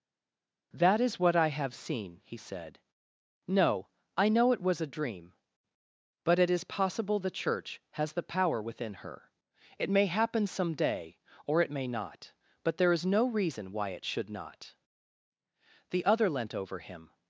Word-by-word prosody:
"That 190 +7 +5
is 245 -7 0
what 175 -1 +5
I 160 -2 +6
have 140 -4 -3
seen," 100 - -7
he 115 - -12
said.. 85 -7 -11 0.7
"No; 190 0 +3 0.3
I 195 +4 +5
know 235 +3 +6
it 235 - -1
was 180 -1 +1
a 155 -4 -4
dream.. 105 - -6 0.9
But 170 +1 +5
it 180 0 +5
is 175 -1 +1
possible; 200 +2 -1
the 190 0 -2
Church - - -3
has 150 0 -3
the 175 - -1
power 170 -11 0
within 115 -1 -7
her. 95 - -14 0.5
It - - -2
may 200 +1 +5
happen 220 +3 +1
some 180 -4 -2
day; 85 - -2 0.3
or 155 +3 +3
it 170 - +2
may 135 -3 -4
not. 110 -7 -7 0.3
But 165 -1 0
there 180 -1 +5
is 170 0 +1
no 205 +6 +4
reason 165 - -2
why 105 -2 -3
it 90 - -9
should - - -3
not." - - -12 1.1
The 180 0 -1
other 215 -1 +5
leant 120 -6 -4
over 95 -1 -5
him. 85 -2 -15
170 Hz, 170 wpm, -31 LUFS, 115-190 Hz, 1.1 s, I